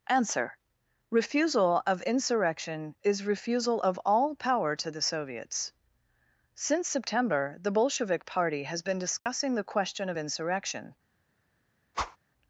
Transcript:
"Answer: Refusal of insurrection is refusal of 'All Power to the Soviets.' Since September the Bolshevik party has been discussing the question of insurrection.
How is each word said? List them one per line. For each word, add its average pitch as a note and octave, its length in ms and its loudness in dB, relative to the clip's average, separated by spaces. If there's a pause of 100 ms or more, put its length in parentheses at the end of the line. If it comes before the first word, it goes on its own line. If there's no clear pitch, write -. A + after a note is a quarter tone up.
"Answer: A3 500 2 (540)
Refusal A3+ 720 4
of F#3 160 0
insurrection E3+ 1000 0
is G3+ 200 2
refusal A#3 600 0
of F#3 160 2
'All B3 340 4
Power A3 440 0
to - 120 -4
the D#3 120 -6
Soviets.' C#3 720 -4 (800)
Since E4+ 320 0
September F3 760 0
the G3 140 -2
Bolshevik G#3+ 520 2
party D#3+ 380 0
has E3 180 -6
been F#3+ 180 -2
discussing B3 560 -4
the G#3 120 -2
question F#3+ 420 -2
of E3+ 80 -4
insurrection. D#3+ 800 -4 (1600)